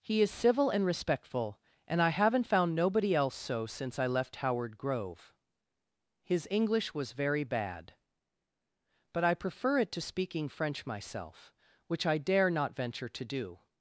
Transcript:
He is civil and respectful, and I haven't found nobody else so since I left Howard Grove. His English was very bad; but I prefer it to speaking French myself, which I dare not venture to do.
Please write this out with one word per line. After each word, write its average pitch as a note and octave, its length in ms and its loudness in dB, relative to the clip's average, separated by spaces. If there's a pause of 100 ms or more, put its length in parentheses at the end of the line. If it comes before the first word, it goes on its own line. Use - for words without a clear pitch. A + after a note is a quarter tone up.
He G#3+ 200 2
is G3+ 100 4
civil A#3+ 380 4
and G3 180 2
respectful, B2+ 720 -2 (280)
and E3+ 120 0
I E3 100 4
haven't A3 360 2
found F3 300 2
nobody F#3+ 400 2
else C#3 200 2
so A2+ 300 -4
since B2+ 340 -6
I C3 80 2
left B2+ 300 -2
Howard A#2+ 400 -2
Grove. A2+ 560 -6 (920)
His F3 280 -2
English G#3+ 420 0
was C#3 200 -4
very C#3+ 320 0
bad; G2 500 -4 (1200)
but E3+ 120 0
I F3 80 4
prefer B3+ 460 0
it G#3+ 140 0
to E3 80 -6
speaking D#3+ 480 -4
French D3+ 360 -4
myself, G2+ 680 -10 (340)
which E3 180 -4
I D#3 140 2
dare F#3+ 320 2
not D3+ 240 0
venture A#2+ 340 -4
to - 160 -8
do. G#2+ 340 -6 (220)